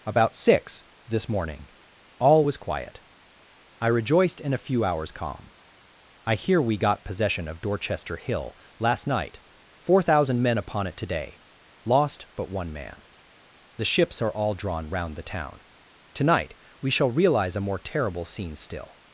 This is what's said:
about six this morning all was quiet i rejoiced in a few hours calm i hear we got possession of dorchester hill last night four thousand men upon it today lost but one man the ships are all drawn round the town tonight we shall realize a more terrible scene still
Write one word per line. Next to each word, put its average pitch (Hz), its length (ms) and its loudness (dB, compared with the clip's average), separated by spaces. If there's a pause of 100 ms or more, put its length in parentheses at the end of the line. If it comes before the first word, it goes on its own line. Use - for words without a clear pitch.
about 113 300 2
six - 500 4 (240)
this 110 220 -2
morning 82 400 -4 (480)
all 151 260 6
was 143 140 0
quiet - 460 -8 (800)
i 117 60 2
rejoiced 131 520 2
in 139 140 -2
a 123 100 -4
few 123 180 0
hours 82 300 -2
calm - 400 -10 (720)
i 113 100 2
hear 180 260 2
we 110 160 0
got 104 260 2
possession 92 460 -2
of 82 100 -10
dorchester 98 560 -4
hill 78 400 -6 (220)
last 117 280 0
night 113 360 -4 (360)
four 185 240 4
thousand 143 400 4
men 120 140 2
upon 101 300 -4
it 85 100 -8
today 85 460 -6 (420)
lost 139 520 0
but 80 140 -6
one 90 220 -6
man 65 300 -12 (760)
the - 80 -4
ships - 380 2
are 110 100 0
all 107 220 0
drawn 82 340 -4
round 85 300 -4
the 82 120 -12
town 76 340 -10 (500)
tonight 139 420 0 (240)
we 135 100 -2
shall 131 220 2
realize 113 460 2
a 101 100 -2
more 98 120 -4
terrible 95 440 -4
scene 82 320 -6
still - 400 -8 (180)